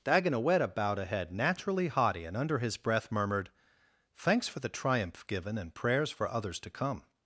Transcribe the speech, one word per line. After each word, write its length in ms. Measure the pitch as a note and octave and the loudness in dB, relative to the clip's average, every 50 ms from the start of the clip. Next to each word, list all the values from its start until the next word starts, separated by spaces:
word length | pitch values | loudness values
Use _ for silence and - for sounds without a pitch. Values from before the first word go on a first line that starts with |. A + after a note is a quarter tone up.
| _ | _
Daganoweda 680 | C3 D3+ F#3 F3+ F3+ C#3 A2+ A#2 D#3 F3+ F3+ C3+ G2+ - | 4 4 4 4 4 2 2 2 4 4 4 2 0 0
bowed 260 | A2 G#2 G2+ G#2 G2 | 0 0 2 0 0
a 60 | G2 | -2
head 260 | - A2 G2 F2 D#2+ | -2 -2 -2 -2 -4
naturally 560 | F2+ G2 B2+ E3 F#3 - - G3+ F#3+ F#3 F3+ | -2 0 0 0 0 0 -2 -2 0 0 0
haughty 380 | D#3 - C#3 B2 G#2+ F#2 F2 E2 | 0 2 2 2 2 2 -2 -6
and 100 | E2 F#2 | -4 -4
under 240 | A#2 C#3+ D#3 D#3 A#2+ | -2 -2 0 0 0
his 180 | A#2+ A2+ G2+ | 0 -2 -4
breath 340 | - - A2+ A2+ A2+ - - | -2 0 0 0 0 0 0
murmured 380 | A2 G#2 G2+ G2+ G2+ G2+ F#2+ - _ _ _ _ _ _ _ _ _ _ _ _ _ | 0 0 2 2 0 -2 -2 -4 _ _ _ _ _ _ _ _ _ _ _ _ _
thanks 320 | - - E3+ G3+ A#3+ - | -2 2 2 4 4 2
for 120 | - - D3 | -2 -6 -6
the 100 | - G#2+ | -6 -6
triumph 560 | - - - C3+ B2+ A#2+ G2 F2 - - - | -6 -2 0 2 2 2 0 -2 -6 -12 -6
given 300 | - G#2 F#2 E2 G#2 A2 | -4 -4 -2 -2 -2 -4
and 160 | A2 F2 E2 - | -4 -6 -8 -8
prayers 380 | - - A#2+ B2 C#3 D3+ C3+ | -2 0 2 2 2 0 -2
for 160 | - - G#2+ | -2 -4 -4
others 320 | - A#2+ A#2 G#2 F#2+ E2 - | -2 0 -2 -2 -2 -6 -6
to 100 | - - | -10 -12
come. 340 | - - B2 C#3+ B2 - - _ _ _ _ | -6 -4 -4 -4 -4 -6 -10 _ _ _ _